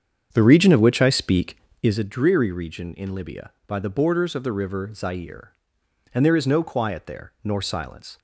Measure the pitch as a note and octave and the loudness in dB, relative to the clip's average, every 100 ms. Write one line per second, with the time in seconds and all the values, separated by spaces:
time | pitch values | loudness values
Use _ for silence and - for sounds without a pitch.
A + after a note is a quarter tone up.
0 | _ _ _ A#2+ A2 E3 F#3+ C#3 A#2 - | _ _ _ 4 8 8 8 6 4 4
1 | C3 - - F#2 - - _ _ A2+ G#2 | 0 0 0 0 0 -10 _ _ -2 -2
2 | G2+ B2 D3+ F#3 A2 F2 E2 E2 F2 - | -6 -2 0 2 0 -4 -10 -10 -12 -10
3 | G2 F#2+ E2 - - _ _ G2+ G2 F#2+ | -10 -8 -10 -14 -16 _ _ -6 -4 -2
4 | D#3+ F3 F3 C#3 C3 G2+ F#2+ F#2+ G2+ A2 | -2 0 -4 -6 -6 -4 -4 -6 -8 -8
5 | F#2+ F2+ E2 - - _ _ _ _ _ | -8 -8 -10 -16 -20 _ _ _ _ _
6 | _ B2 D3+ E3 C3+ D3+ E3 B2+ A2 E2 | _ 0 2 2 2 -2 -2 -4 -4 -6
7 | - - - _ G2+ G2+ - F2+ C2 - | -12 -16 -16 _ -6 -6 -4 -8 -10 -16
8 | - - | -20 -20